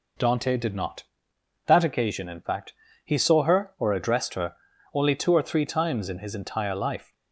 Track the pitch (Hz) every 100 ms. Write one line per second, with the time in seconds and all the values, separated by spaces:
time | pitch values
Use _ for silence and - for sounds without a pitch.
0 | _ _ 120 123 127 127 117 98 85 -
1 | _ _ _ _ _ _ - 170 160 -
2 | 113 - 90 85 - 95 - _ _ _
3 | - 147 - 156 143 190 202 _ 110 98
4 | 101 120 - - 87 _ _ _ _ 143
5 | 147 139 - 175 - 156 147 160 165 123
6 | 95 92 104 104 101 - 101 95 123 -
7 | - _ _